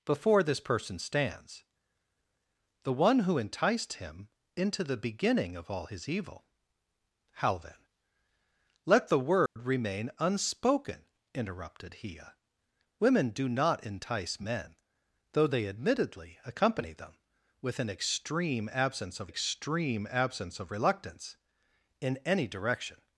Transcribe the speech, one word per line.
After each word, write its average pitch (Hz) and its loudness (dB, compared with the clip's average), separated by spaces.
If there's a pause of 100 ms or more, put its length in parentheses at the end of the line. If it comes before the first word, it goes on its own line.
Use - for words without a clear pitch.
Before 202 6
this 151 2
person 104 -2
stands - -2 (1200)
the 135 0
one 196 6
who 180 2
enticed 160 -2
him 90 -12 (280)
into 190 -2
the 135 -2
beginning 113 0
of 85 -12
all 92 -4
his 92 -10
evil; 180 -6 (880)
how 104 0
then" - -18 (1000)
"Let 190 6
the 151 4
word 135 2
remain 117 0
unspoken," 202 0 (300)
interrupted 92 -8
Hia. - -12 (640)
"Women 208 4
do 135 -2
not 135 2
entice 101 -4
men 104 -6 (580)
though 151 6
they 123 0
admittedly 113 -2
accompany 127 0
them, - -16 (420)
with 127 -4
an 117 -2
extreme 123 -2
absence 131 -2
of 98 -10
extreme 135 -4
absence 123 -2
of 92 -8
reluctance, 110 -2 (640)
in 131 0
any 160 0
direction. 104 -4 (160)